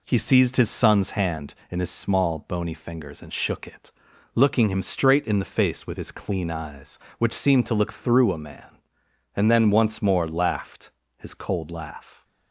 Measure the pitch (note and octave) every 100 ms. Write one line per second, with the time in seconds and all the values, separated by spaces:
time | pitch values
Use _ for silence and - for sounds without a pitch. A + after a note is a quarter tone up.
0 | - A#2+ - C3 B2+ B2+ A2+ - A2+ G#2
1 | F#2+ - F#2 D#2 C#2+ - _ F2+ F2+ -
2 | - F#2+ F2 D#2 - F2 E2+ D#2 - E2
3 | C#2+ D2 E2 - - F2+ - - - _
4 | _ _ _ - C#3 - G#2+ F#2+ - -
5 | C3+ C#3+ A2 G2+ F#2 - F#2+ - - F#2
6 | E2+ - - F#2+ E2+ D#2+ D#2 C#2+ C#2 -
7 | - - A2+ - C#3+ C3+ A#2 G#2+ G#2 -
8 | B2 B2 A#2 D#2+ D2+ C#2 - _ _ _
9 | _ _ _ - G#2+ A#2 A2 G#2+ G#2+ -
10 | G2+ F#2 E2 D#2+ F2 D2 - - - _
11 | _ _ - - - F2+ D#2 E2+ D#2 -
12 | - - _ _ _